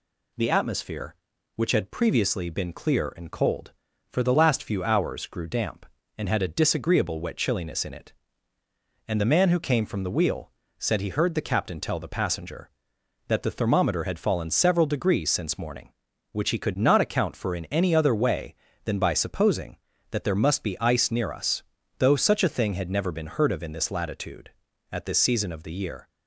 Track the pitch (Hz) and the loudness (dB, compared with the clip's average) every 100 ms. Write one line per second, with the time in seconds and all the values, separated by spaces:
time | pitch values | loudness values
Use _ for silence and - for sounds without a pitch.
0 | _ _ _ - 117 175 214 - - 78 | _ _ _ -2 2 2 0 -4 -4 -8
1 | 64 - _ _ _ - 113 110 101 - | -8 -12 _ _ _ -4 0 0 0 0
2 | 233 139 98 98 87 82 87 - - 123 | 2 4 2 -2 -4 -2 -4 -4 0 0
3 | 73 - 85 - 135 82 - _ _ _ | 0 -6 -12 0 0 0 -8 _ _ _
4 | _ - 123 131 160 139 - 101 90 107 | _ -2 2 4 4 2 -2 -2 2 2
5 | 78 65 - 87 82 117 92 - - _ | 2 -6 -8 -6 -4 -2 -4 -8 -20 _
6 | _ - 110 107 92 82 156 151 139 175 | _ -6 -2 0 0 2 2 2 2 2
7 | 82 80 82 - - 107 80 - 78 67 | 2 -2 -4 -4 -2 -2 -2 -6 -8 -10
8 | - _ _ _ _ _ _ _ _ _ | -16 _ _ _ _ _ _ _ _ _
9 | - 107 104 156 185 175 - 120 107 101 | -4 0 4 4 4 2 2 0 0 -4
10 | 92 117 170 73 - _ _ _ - 107 | -2 0 0 -2 -8 _ _ _ -2 0
11 | 98 135 175 156 - 117 - 82 - 87 | 0 0 0 0 0 -2 -2 -8 -4 -4
12 | 82 - 98 - 87 - - _ _ _ | -4 -4 -4 -4 -8 -12 -16 _ _ _
13 | _ _ - 107 113 - 113 156 147 85 | _ _ -2 0 0 0 2 4 2 0
14 | 82 87 - 90 82 - 175 170 151 139 | -2 -2 -2 -2 -2 2 2 4 2 0
15 | 185 131 78 - 78 - 80 69 - _ | 2 0 0 -4 -4 -6 -8 -10 -16 _
16 | _ _ _ 104 104 - 113 95 120 208 | _ _ _ -4 -2 0 -2 2 4 4
17 | 151 - 92 - 95 87 80 156 185 160 | 2 0 -2 -2 -4 -4 -2 0 2 4
18 | 147 107 123 82 60 _ _ _ - 101 | 4 2 2 0 -4 _ _ _ -4 2
19 | 92 80 92 - 208 107 60 - _ _ | 2 2 -4 2 2 2 -6 -14 _ _
20 | _ 107 - 98 135 - 107 90 117 123 | _ -4 0 2 2 2 -2 0 2 2
21 | - 120 95 53 - - _ _ _ _ | 2 0 -2 -4 -4 -4 _ _ _ _
22 | 131 143 - 208 175 - 107 92 90 98 | 4 4 4 2 2 2 0 0 -2 0
23 | 95 78 80 - 147 85 80 78 - 95 | -2 -4 -8 0 0 0 -4 -6 -4 -2
24 | 82 76 80 60 - _ _ _ _ 92 | -4 -6 -10 -12 -18 _ _ _ _ -8
25 | - 92 - 117 95 80 80 87 90 65 | -2 0 2 0 -2 -6 -8 -6 -6 -8
26 | - _ | -16 _